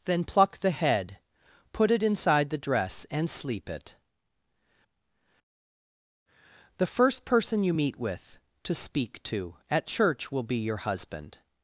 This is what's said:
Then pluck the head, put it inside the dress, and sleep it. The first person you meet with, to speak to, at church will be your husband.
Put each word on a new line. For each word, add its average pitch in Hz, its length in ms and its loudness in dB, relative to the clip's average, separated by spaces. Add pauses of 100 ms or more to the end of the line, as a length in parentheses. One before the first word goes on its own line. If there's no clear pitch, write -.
Then 175 180 0
pluck - 400 4
the 190 100 2
head, 110 480 0 (540)
put 214 180 2
it 226 120 4
inside 160 460 2
the 151 80 -4
dress, 117 540 -2
and 156 180 -2
sleep 120 400 -6
it. 78 260 -10 (2750)
The 185 100 0
first - 380 2
person 220 380 2
you 180 100 2
meet 151 260 0
with, 104 400 -6 (260)
to 170 120 -2
speak - 480 -4
to, 90 320 -6 (160)
at 151 160 0
church - 480 -2
will 131 100 -2
be 120 140 -2
your 110 220 -2
husband. 85 600 -8 (240)